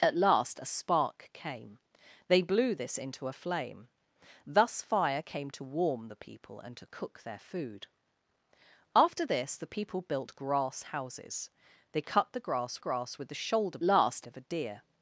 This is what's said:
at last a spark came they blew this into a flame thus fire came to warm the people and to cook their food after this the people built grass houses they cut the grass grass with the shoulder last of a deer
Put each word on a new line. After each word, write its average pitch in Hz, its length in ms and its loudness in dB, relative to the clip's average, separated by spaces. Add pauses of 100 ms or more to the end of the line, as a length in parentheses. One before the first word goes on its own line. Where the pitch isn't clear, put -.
at 160 140 4
last 170 420 4
a 135 60 -10
spark - 640 -2
came 117 460 -12 (500)
they 180 140 8
blew 208 320 2
this 135 240 -6
into 131 300 -8
a 131 60 -4
flame 123 580 -6 (580)
thus 202 340 4
fire 156 400 2
came 143 300 -8
to - 120 -14
warm 135 440 0
the 110 80 -12
people 110 440 -16
and 120 180 -14
to - 100 -18
cook - 360 -12
their 107 160 -10
food 123 480 -10 (1080)
after 330 300 6
this 147 320 0
the 160 100 -10
people 208 340 -6
built 135 360 -6
grass 139 460 -2
houses - 680 -10 (420)
they 156 100 0
cut - 300 2
the - 80 -8
grass 127 400 -4
grass 123 400 -4
with 131 140 -10
the 147 40 -10
shoulder 202 500 0
last 170 420 4
of 120 120 -14
a 131 40 -12
deer 123 420 -6 (180)